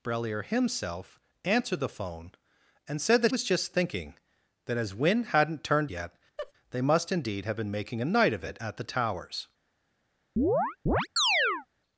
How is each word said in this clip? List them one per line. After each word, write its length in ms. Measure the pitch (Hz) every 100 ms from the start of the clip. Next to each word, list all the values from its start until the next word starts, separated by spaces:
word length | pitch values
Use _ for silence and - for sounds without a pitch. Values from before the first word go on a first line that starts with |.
Brellier 400 | 120 117 117 107
himself 760 | - 233 254 - 92 87 - - _ _
answered 360 | 175 220 - 170
the 100 | 135
phone, 420 | - 92 82 85 _ _ _ _ _ -
and 140 | 151
said 200 | - 233
that 100 | 226
was 160 | 254
just 300 | - 180 -
thinking 420 | 185 180 95 73 - _ _ _ _
that 120 | - 120
as 180 | 110
Wynne 300 | 98 151 226
hadn't 380 | 226 156 151 160
turned 280 | - 147 147
yet, 240 | 87 87 _ _ - - _ _
they 100 | 123
must 300 | 135 165 -
indeed 360 | 185 117 101 95
have 100 | 107
been 140 | 104
making 300 | 104 104 117
a 80 | 131
night 260 | 233 202
of 100 | 101
it 140 | - -
at 200 | 113 -
the 60 |
Towers. 640 | - 127 117 90 76 - - _ _ _ _ _ _ _ _ - 311 539 855 1077 - - - - 960 640 494 311 - _ _